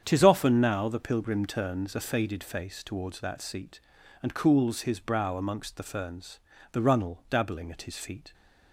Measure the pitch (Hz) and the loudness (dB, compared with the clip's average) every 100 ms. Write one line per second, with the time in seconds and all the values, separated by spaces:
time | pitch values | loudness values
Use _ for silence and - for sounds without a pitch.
0 | - 151 196 190 135 120 120 98 110 113 | 2 8 8 8 6 6 4 2 -2 -4
1 | - 117 104 104 101 - 95 92 98 104 | -2 -2 0 -2 -2 -2 -4 -4 -6 -6
2 | - 120 107 101 - 95 95 - - 98 | -4 -2 -2 -4 -8 -8 -8 -12 -8 -6
3 | 92 - 92 - - 95 - - _ _ | -6 -8 -10 -8 -10 -10 -12 -20 _ _
4 | - - 123 - 160 143 120 110 - 104 | -20 -8 -8 2 6 6 6 0 -4 -4
5 | - 113 98 92 98 104 - - - 104 | -2 -2 0 -2 -4 -6 -8 -12 -8 -8
6 | 90 87 - - _ - - 123 120 123 | -8 -10 -16 -20 _ -20 -6 0 2 2
7 | 90 87 _ 120 107 82 85 85 - - | 0 -8 _ -2 -2 -6 -10 -12 -12 -12
8 | - 92 - _ _ _ _ | -12 -12 -14 _ _ _ _